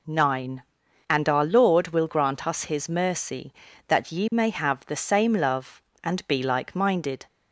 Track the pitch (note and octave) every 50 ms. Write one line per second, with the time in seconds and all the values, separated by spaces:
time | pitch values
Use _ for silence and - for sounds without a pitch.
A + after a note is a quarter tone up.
0 | _ D#3 D#3 D#3+ D3+ C#3 C3+ C3 B2+ B2+ C3 C3 _ _ _ _ _ _ _ _
1 | _ - D#3 D3+ D3 D#3+ D3 D3 D3 D#3+ F#3+ A#3+ B3+ G3+ E3 F3 E3+ E3 D#3+ E3
2 | D#3+ D#3+ - D#3 C#3+ C3+ C#3 - - D#3+ E3 - - - D#3+ D3 - - E3 F3
3 | F3+ F#3 F3 - - - C3+ B2+ - C3+ _ - - - - - _ - D#3+ -
4 | - - D#3+ F3 G#3 A3 A#3 A#3 A3+ A3+ G3 - D#3+ C#3+ C3+ C3 - - D3+ -
5 | - - G3+ G3+ A3 A3+ A3 G3 D3+ C3 C3 C3 C3 - - - _ _ _ _
6 | - D#3 F3+ F3+ - - D3 C3 B2+ C3 B2+ B2+ C3 - - F3 G3 G3 F#3+ F3+
7 | D3+ C#3 C3+ B2+ - _ _ _ _ _